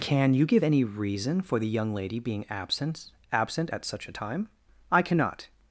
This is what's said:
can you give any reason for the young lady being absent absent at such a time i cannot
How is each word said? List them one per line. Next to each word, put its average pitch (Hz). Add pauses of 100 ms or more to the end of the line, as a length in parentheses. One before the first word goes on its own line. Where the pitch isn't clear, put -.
can 135
you 139
give 220
any 147
reason 104
for 123
the 110
young 110
lady 101
being 107
absent 107 (220)
absent 120
at -
such -
a 101
time 131 (440)
i 175
cannot 165 (220)